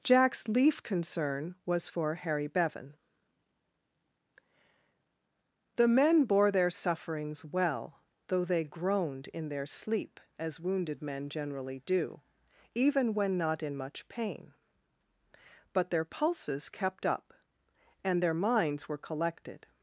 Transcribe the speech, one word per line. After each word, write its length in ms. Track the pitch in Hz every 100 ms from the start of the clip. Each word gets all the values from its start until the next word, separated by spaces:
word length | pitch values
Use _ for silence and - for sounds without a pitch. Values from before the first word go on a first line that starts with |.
Jack's 440 | - 254 262 - -
leaf 340 | 220 277 -
concern 720 | - 185 165 - 147 139 160 180
was 240 | - 175
for 300 | - 175 156
Harry 320 | 156 170 151 147
Bevan. 480 | 185 165 - 139 147 _ _ _ _ _ _ _ _ _ _ _ _ _ _ _ _ _ _ _ _ _ _ _ _ _ _ _
The 140 | - 240
men 340 | 233 302 330
bore 300 | 240 196 202
their 180 | 185 180
sufferings 720 | - 180 165 - 156 151 151
well, 560 | 151 180 180 127 123 - _ _ -
though 160 | 185
they 180 | 175 170
groaned 640 | 151 160 180 202 165 135 143
in 200 | 170 156
their 180 | 143 139
sleep 540 | - - 214 - - _ -
as 220 | 160 156
wounded 420 | 170 190 160 139
men 260 | 147 139 143
generally 520 | 156 147 139 131 135
do, 360 | - 185 143 - _ _ _ _ _
even 380 | 240 277 269 240
when 240 | 208 196 185
not 240 | 160 156
in 140 | 151
much 320 | 139 135 - -
pain; 460 | - 220 156 147 _ _ _ _ _ _ _ _ - - - _
but 180 | 185 180
their 140 | 165
pulses 640 | 160 - 311 349 - 139 -
kept 360 | - 190 -
up, 280 | 180 131 _ - _ _ _ _ _ _
and 180 | 190 180
their 120 | 170
minds 520 | 165 202 240 160 147 -
were 120 | 147
collected. 680 | - 151 147 - - - - _